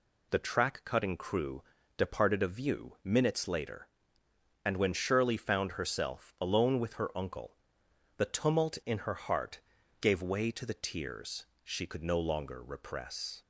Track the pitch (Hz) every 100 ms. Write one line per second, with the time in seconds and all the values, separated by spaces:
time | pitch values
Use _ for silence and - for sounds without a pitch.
0 | _ _ _ - - - 127 - - 113
1 | 101 87 - 95 71 67 _ _ _ -
2 | 90 - 101 101 95 98 139 78 58 -
3 | 95 117 123 - - 87 67 52 - _
4 | _ _ _ _ _ _ 101 95 95 90
5 | - 127 123 113 - 98 95 - 87 -
6 | 73 67 - _ 92 104 123 131 113 -
7 | 110 92 92 - 57 _ _ _ _ _
8 | _ - 107 - 156 160 160 - - 110
9 | - 95 - 82 60 - _ _ _ _
10 | 110 92 90 98 113 - 117 110 - 90
11 | 67 57 - - - _ - - 90 80
12 | 82 87 82 76 67 64 62 69 - 71
13 | 64 - - -